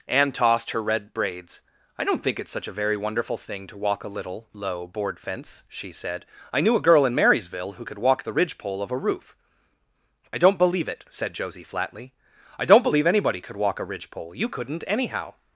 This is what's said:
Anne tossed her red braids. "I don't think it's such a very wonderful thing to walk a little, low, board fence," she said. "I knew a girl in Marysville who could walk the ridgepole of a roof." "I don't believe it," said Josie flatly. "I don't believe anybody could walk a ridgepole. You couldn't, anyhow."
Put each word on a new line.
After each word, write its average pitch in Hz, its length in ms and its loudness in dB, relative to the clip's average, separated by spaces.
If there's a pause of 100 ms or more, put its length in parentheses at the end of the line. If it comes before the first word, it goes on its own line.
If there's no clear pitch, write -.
Anne 139 240 2
tossed 117 400 2
her 117 100 -2
red 107 320 -2
braids. 90 480 -6 (340)
"I - 80 -6
don't 381 200 0
think 117 160 0
it's 104 100 -10
such - 180 -6
a 104 60 -8
very 104 240 0
wonderful 107 400 -2
thing 98 300 -10
to 104 100 -16
walk 101 260 -2
a 110 40 -8
little, 101 440 -8
low, 92 360 -6
board 98 320 -4
fence," - 500 -10
she - 220 -12
said. 90 340 -8 (260)
"I 127 80 0
knew 208 160 4
a 170 60 2
girl 147 240 8
in 120 80 2
Marysville 101 600 0
who 113 120 -10
could - 140 -10
walk 127 240 4
the 110 100 -6
ridgepole 107 480 -2
of 98 80 -4
a 127 80 -2
roof." 156 380 -4 (1000)
"I 117 60 -6
don't 180 180 8
believe 175 320 2
it," - 180 -10
said 98 280 -6
Josie 92 280 -6
flatly. 95 500 -6 (440)
"I - 80 -2
don't 202 160 10
believe 147 240 2
anybody 143 360 2
could 107 160 -12
walk 101 220 0
a 101 60 -2
ridgepole. 87 480 -10
You 180 160 -4
couldn't, 135 380 -6
anyhow." 131 480 -4 (200)